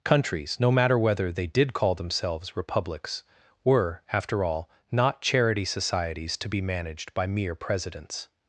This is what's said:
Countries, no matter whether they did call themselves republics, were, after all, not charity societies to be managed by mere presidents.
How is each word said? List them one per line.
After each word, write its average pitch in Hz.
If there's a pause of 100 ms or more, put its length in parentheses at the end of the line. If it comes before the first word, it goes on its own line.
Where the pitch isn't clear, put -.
Countries, 107
no 123
matter 127
whether 101
they 90
did 131
call 95
themselves 87
republics, 87 (400)
were, 101 (100)
after 104
all, 82 (200)
not 123
charity 113
societies 85
to -
be 98
managed 87
by 92
mere 95
presidents. - (180)